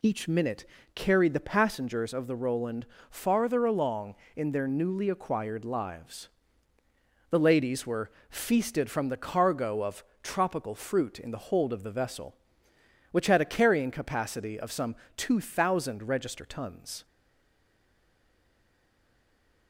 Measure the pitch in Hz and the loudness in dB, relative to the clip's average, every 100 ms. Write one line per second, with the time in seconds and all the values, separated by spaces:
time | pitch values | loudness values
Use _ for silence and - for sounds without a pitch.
0 | 220 196 - 170 151 104 - - _ - | 2 0 0 0 0 -4 -12 -20 _ -4
1 | 190 190 170 147 - 202 214 - 127 117 | 4 6 6 2 0 2 2 0 -4 -2
2 | 113 127 123 123 127 120 120 117 120 - | -2 -4 -6 -2 0 0 -2 -6 -10 -18
3 | - - 190 202 233 240 233 202 139 107 | -20 -4 2 2 2 2 2 2 0 -2
4 | 101 98 - - 151 139 135 139 175 185 | -8 -14 -14 -4 -2 0 0 0 0 0
5 | 202 185 - 117 107 110 113 123 98 82 | -2 -4 -2 -2 -2 -6 -4 -4 -4 -8
6 | 80 - - _ _ _ _ _ _ _ | -14 -16 -18 _ _ _ _ _ _ _
7 | _ _ _ 170 156 160 127 127 123 113 | _ _ _ 4 6 6 4 -4 -4 -4
8 | 107 _ _ - - 233 - 156 123 156 | -6 _ _ -12 2 2 2 -2 -2 -2
9 | 139 127 - 185 185 143 117 107 101 101 | -2 -4 -2 4 4 4 -2 -2 -2 -6
10 | - _ - - 185 160 110 107 - 196 | -20 _ -6 0 0 0 -8 -10 0 0
11 | 123 - 117 110 - 190 139 113 104 110 | 0 -4 -8 -10 0 2 2 -2 -4 -4
12 | 123 - 69 _ _ _ _ _ _ _ | -4 -6 -14 _ _ _ _ _ _ _
13 | _ 175 - 180 - - 233 170 127 151 | _ 0 4 4 4 4 4 4 0 -6
14 | - 120 110 - 107 107 117 - 120 113 | -4 -4 -4 -6 -8 -8 -8 -4 -4 -6
15 | - - - 233 - - 175 185 135 104 | -14 -10 0 0 0 0 2 2 -2 -8
16 | 110 135 123 - - - 117 90 - - | -4 -4 -4 -12 -12 -10 -10 -10 -14 -16
17 | _ _ _ _ _ _ _ _ _ _ | _ _ _ _ _ _ _ _ _ _
18 | _ _ _ _ _ _ _ _ _ _ | _ _ _ _ _ _ _ _ _ _
19 | _ _ _ _ _ _ | _ _ _ _ _ _